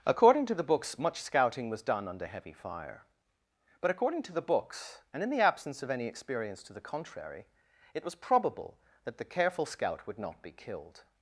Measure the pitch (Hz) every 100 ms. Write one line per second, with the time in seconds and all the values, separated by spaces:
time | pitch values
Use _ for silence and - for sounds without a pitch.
0 | - 180 233 294 240 185 151 156 - -
1 | 165 - - 143 123 135 117 110 - 107
2 | 98 95 85 95 85 78 95 87 73 53
3 | _ _ _ _ _ _ _ _ 180 180
4 | 254 339 - 165 - 143 - - - -
5 | _ 143 220 285 196 - 151 135 131 127
6 | 117 - - 123 107 95 - 101 - 151
7 | 165 - 76 73 - _ _ _ _ 156
8 | 175 - - 254 185 - 87 _ _ _
9 | - - 117 180 175 180 151 - 98 -
10 | - 98 92 78 87 - - 80 80 -
11 | _ _